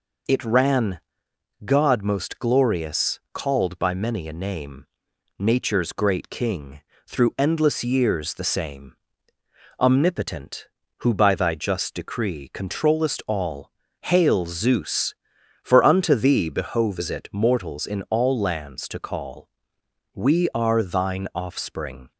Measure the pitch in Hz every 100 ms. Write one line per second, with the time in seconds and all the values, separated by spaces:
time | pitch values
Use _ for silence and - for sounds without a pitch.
0 | _ _ - 135 117 120 139 135 107 90
1 | _ _ _ _ _ _ 104 139 151 117
2 | 101 101 - - 120 131 127 90 78 78
3 | - - _ - 139 135 92 87 92 90
4 | 110 110 80 80 95 90 71 69 - _
5 | _ _ _ _ 101 123 - 101 85 -
6 | 104 92 - - 120 85 69 73 _ _
7 | _ - 120 - 147 160 156 - 123 131
8 | 120 82 76 - 87 - 78 69 69 _
9 | _ _ _ _ _ _ _ - 127 131
10 | 160 - 101 80 67 - - _ _ _
11 | 120 101 104 92 90 82 - 92 - -
12 | 82 - 107 78 69 - 95 - 156 156
13 | 160 - - 104 87 71 - _ _ _
14 | - 180 160 101 85 85 113 117 78 -
15 | - _ _ _ _ _ - 127 135 180
16 | - 123 131 127 80 71 90 117 113 90
17 | 85 76 - 101 113 123 87 73 - 101
18 | - 113 127 127 95 82 73 69 - 90
19 | - 85 69 65 - _ _ _ _ _
20 | _ - 113 170 180 120 113 113 95 92
21 | 95 92 98 87 90 - - - 73 65
22 | 65